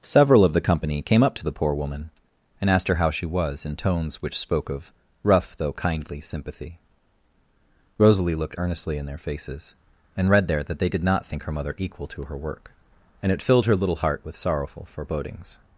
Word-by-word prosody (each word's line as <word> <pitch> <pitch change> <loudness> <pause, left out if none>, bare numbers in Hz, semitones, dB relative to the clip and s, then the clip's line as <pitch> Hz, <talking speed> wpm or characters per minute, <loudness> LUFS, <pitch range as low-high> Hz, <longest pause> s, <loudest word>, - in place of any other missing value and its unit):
Several 140 -7 +8
of 90 - +4
the 85 - +3
company 75 -4 0
came 110 +8 +5
up 140 - +4
to - - -7
the - - -2
poor 75 -2 -1
woman, 75 +1 -6 0.5
and 95 - +2
asked 95 -1 +3
her 90 - +3
how 80 -2 +2
she 80 +3 -4
was, 80 -4 -2
in 75 - -6
tones 85 -3 -2
which - - -3
spoke - - -1
of 70 0 -8 0.3
rough - - +3
though - - -3
kindly 80 -4 -4
sympathy. 80 +2 -8 1.2
Rosalie 100 -5 +6
looked 80 -1 -5
earnestly 85 -3 -2
in 70 -1 -7
their 70 0 -9
faces, 75 -3 -9 0.4
and 95 0 +1
read 100 -2 +6
there 75 -3 0
that 75 +1 -8
they 90 - +1
did 80 - -3
not 95 +1 +1
think 75 - -8
her 80 - -7
mother 75 0 -5
equal 95 -2 -7
to - - -11
her - - -10
work; - - -10 0.4
and 95 -1 +1
it - - -4
filled 125 -2 +5
her 115 -2 +5
little 90 -4 -1
heart - - -1
with - - -11
sorrowful 70 -2 -3
forebodings. - - -9
85 Hz, 205 wpm, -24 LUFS, 75-95 Hz, 1.2 s, Several